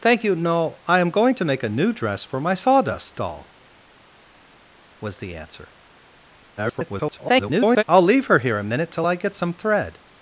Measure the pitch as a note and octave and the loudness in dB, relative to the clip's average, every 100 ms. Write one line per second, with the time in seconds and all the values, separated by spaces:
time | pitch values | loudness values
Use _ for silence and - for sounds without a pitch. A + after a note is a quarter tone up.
0 | A#3 A#3+ G#3+ F3 E3+ E3+ D#3+ - - F3+ | 2 2 0 0 0 0 -2 -6 0 2
1 | F3 G3 B3 - E3+ B2+ A2+ A2 G#3 A3+ | 4 2 2 2 0 -2 -2 0 0 0
2 | A2 G2 - C3 D#3+ F#3 B3+ C4+ E3 - | -4 -4 -6 -4 -2 0 4 4 2 -4
3 | - - F#2+ D#2 - _ - - _ _ | -8 -6 -8 -8 -18 _ -20 -20 _ _
4 | _ - - - - - _ - - - | _ -20 -20 -20 -20 -20 _ -20 -20 -12
5 | G#2+ F#2+ G2 E2+ D2+ - - - _ _ | -12 -10 -12 -12 -14 -18 -20 -20 _ _
6 | _ _ _ - - - A#2+ - - G2 | _ _ _ -20 -18 -6 -6 -4 -8 -6
7 | D3+ - - B3+ - - G#3 A#3+ G#3+ F3+ | -6 -6 0 0 2 0 2 2 4 4
8 | F3 C4+ C4 E3+ B2 G#2 G2+ B2 C3+ - | 6 2 4 2 2 -2 -2 -2 -4 -2
9 | E3+ F3+ G3 - F3 E3+ G#3+ G#3 F#2 - | -2 -2 -4 -4 -6 -4 -2 -2 -2 -10
10 | - - | -20 -20